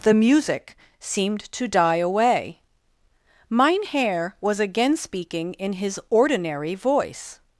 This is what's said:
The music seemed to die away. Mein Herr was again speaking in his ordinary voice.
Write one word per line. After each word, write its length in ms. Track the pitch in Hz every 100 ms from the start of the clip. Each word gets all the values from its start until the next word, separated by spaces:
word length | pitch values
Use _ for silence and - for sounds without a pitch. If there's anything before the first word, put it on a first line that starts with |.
The 100 | 220
music 640 | 220 220 302 220 143 - _ _ _
seemed 540 | - - 196 208 -
to 160 | - 247
die 300 | 196 165 165
away. 600 | 175 202 240 185 92 - _ _ _ _ _ _ _ _ _
Mein 320 | 226 285 370
Herr 540 | 403 294 240 175 170 _
was 200 | 202 208
again 360 | 202 202 254 311
speaking 580 | - 185 170 170 170
in 180 | - 196
his 260 | 185 202 196 _
ordinary 640 | 220 294 233 170 147 151
voice. 680 | 190 254 277 85 - - - _